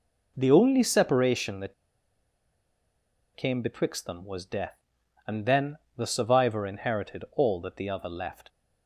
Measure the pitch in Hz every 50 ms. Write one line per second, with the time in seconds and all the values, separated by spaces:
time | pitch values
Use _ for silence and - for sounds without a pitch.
0 | _ _ _ _ _ _ _ 127 127 131 139 175 233 269 269 247 226 - - 214
1 | 185 - 143 127 127 127 123 - - - 101 95 98 - _ _ _ _ _ _
2 | _ _ _ _ _ _ _ _ _ _ _ _ _ _ _ _ _ _ _ _
3 | _ _ _ _ _ _ _ - - 135 127 123 117 113 - - 170 156 - -
4 | - - 87 87 92 101 95 90 90 _ - 101 90 - - _ _ _ _ _
5 | _ _ _ _ _ - 107 107 104 120 131 139 143 143 151 - _ _ _ -
6 | 117 - - - 110 107 127 127 127 120 107 110 101 98 98 - - 127 113 104
7 | 95 - - 90 - - _ - 143 113 95 87 90 92 _ - 98 98 98 92
8 | - 90 87 87 92 - - - - - _ _ _ _ _ _ _